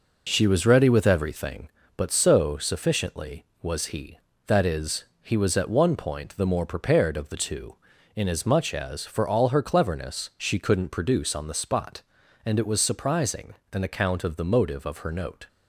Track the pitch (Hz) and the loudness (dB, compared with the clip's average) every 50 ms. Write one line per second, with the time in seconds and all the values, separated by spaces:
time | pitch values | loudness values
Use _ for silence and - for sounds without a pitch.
0 | _ _ _ _ _ - - - 107 101 95 87 85 113 120 131 139 131 120 110 | _ _ _ _ _ -4 0 2 4 4 4 4 6 6 6 8 8 8 6 6
1 | - 104 92 80 78 76 - - - 71 - - - - _ _ _ _ _ - | 6 6 4 4 2 -4 -6 -8 -8 -8 -8 -10 -16 -18 _ _ _ _ _ -4
2 | 95 87 - - - 180 151 101 76 76 73 73 - - - - - 165 156 - | -4 -2 0 2 6 6 6 6 4 2 -2 -4 -4 -6 -6 -2 0 0 0 0
3 | - - _ - 78 73 82 82 _ _ _ _ - 85 85 78 - - - 76 | -2 -6 _ -10 -12 -12 -12 -16 _ _ _ _ -6 -4 -4 -4 -4 -6 -8 -10
4 | 65 - - _ _ _ _ _ _ - 110 101 90 90 80 80 78 76 - - | -10 -12 -18 _ _ _ _ _ _ 2 2 4 4 2 0 -2 -4 -6 -6 -8
5 | - _ _ _ _ - 113 107 98 92 - 98 - - 101 131 170 180 151 - | -10 _ _ _ _ -2 0 0 2 2 2 0 -2 2 2 2 4 2 2 -2
6 | - - 71 71 73 - - - 98 92 90 87 85 - - 85 - - 151 170 | -4 -8 -8 -8 -10 -12 -4 -2 0 0 0 0 -2 -4 -6 -6 0 2 2 2
7 | 101 80 73 76 73 - - - - - 76 65 64 55 - _ _ _ _ _ | 2 0 -2 -6 -8 -8 -8 -8 -6 -6 -6 -10 -10 -14 -18 _ _ _ _ _
8 | _ _ _ 107 104 92 85 80 - 107 131 165 - - - - 69 67 - - | _ _ _ -4 -2 -2 -2 -2 0 2 2 2 2 -2 -6 -6 -8 -8 -10 -12
9 | - - - - 107 67 104 113 127 127 131 147 131 - - 175 175 98 80 67 | -12 -6 -4 -4 -2 0 2 2 2 2 2 0 0 2 2 2 2 2 -2 -6
10 | 64 - - - - - _ _ - - - 101 - - 104 92 92 90 - - | -8 -10 -10 -10 -12 -12 _ _ -4 -4 -4 -2 2 2 2 2 2 -4 -4 -4
11 | 82 127 131 92 71 - - 76 76 78 80 - - _ 123 120 - - - - | 0 0 0 0 0 -4 -6 -6 -8 -6 -8 -8 -4 _ -4 -4 -4 -6 -18 -20
12 | _ _ _ _ _ _ _ _ _ 113 107 110 110 104 110 98 - - 120 - | _ _ _ _ _ _ _ _ _ -2 0 0 0 0 0 0 0 -2 -2 -2
13 | - 135 156 175 139 - - - - - 104 _ _ _ - 98 95 92 - - | -2 -2 0 0 0 -2 -4 -8 -14 -18 -20 _ _ _ -4 -4 -4 -4 -2 -2
14 | 101 92 92 90 - 87 78 82 82 87 110 127 101 76 71 69 - - 73 - | 0 0 0 -2 -2 -6 -4 -4 -2 2 2 2 2 2 -2 -8 -8 -8 -10 -6
15 | - 80 80 90 87 65 - _ - _ _ _ _ | -8 -6 -6 -6 -6 -8 -10 _ -20 _ _ _ _